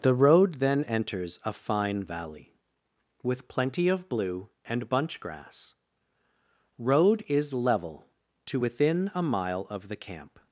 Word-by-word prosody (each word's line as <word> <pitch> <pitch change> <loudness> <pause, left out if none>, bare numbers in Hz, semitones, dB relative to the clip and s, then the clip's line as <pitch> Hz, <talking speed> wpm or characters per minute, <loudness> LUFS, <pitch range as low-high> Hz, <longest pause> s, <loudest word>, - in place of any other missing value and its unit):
The 130 -1 +5
road 155 +3 +7
then 140 +2 +3
enters 100 - -3
a 110 - -2
fine 105 -1 -2
valley, 85 -4 -10 0.7
with 125 0 -3
plenty 130 +7 0
of 185 0 0
blue 95 -4 -3 0.2
and 120 0 -4
bunch 135 +6 -1
grass. 75 -4 -10 1.0
Road 165 - +5
is 145 0 +1
level 120 - -1 0.4
to 135 - -2
within 145 +10 +1
a 180 -1 -1
mile 95 - -2
of 100 -1 -9
the 105 - -7
camp. 80 -10 -14
120 Hz, 135 wpm, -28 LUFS, 95-145 Hz, 1.0 s, road